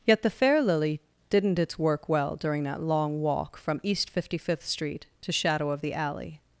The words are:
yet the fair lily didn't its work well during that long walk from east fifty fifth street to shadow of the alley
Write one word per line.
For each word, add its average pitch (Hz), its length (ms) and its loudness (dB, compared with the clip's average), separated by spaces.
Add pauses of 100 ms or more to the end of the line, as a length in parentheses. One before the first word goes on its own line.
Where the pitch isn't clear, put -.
yet 220 180 6
the 226 60 2
fair 277 320 4
lily 156 400 2 (280)
didn't 196 300 4
its - 200 -2
work 156 300 0
well 151 260 0
during 147 280 -2
that 143 180 -4
long 151 400 0
walk 147 360 -2
from 151 260 -4
east 202 260 -2
fifty - 280 -4
fifth 160 280 -4
street - 420 -6 (140)
to - 100 -6
shadow 151 400 0
of 143 100 -4
the 151 120 -4
alley 151 480 -6 (180)